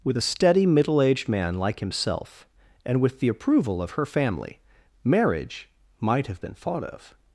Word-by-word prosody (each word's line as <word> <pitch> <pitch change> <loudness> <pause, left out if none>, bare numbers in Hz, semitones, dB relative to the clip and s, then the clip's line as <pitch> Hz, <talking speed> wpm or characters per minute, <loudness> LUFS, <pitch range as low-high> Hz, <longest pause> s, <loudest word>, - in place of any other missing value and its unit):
With 130 -2 -1
a 120 - -1
steady 180 +10 +4
middle 150 -4 +4
aged 135 0 +2
man 90 -5 -1
like 100 +4 -3
himself, 95 -3 -4 0.4
and 125 +1 +1
with 130 0 +1
the 130 - +1
approval 115 - +1
of 85 - -7
her 150 -1 -2
family, 135 - -3 0.4
marriage - - 0 0.3
might 120 +5 0
have 95 -4 -9
been - - -12
thought - - -6
of. - - -15
130 Hz, 170 wpm, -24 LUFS, 100-145 Hz, 0.4 s, steady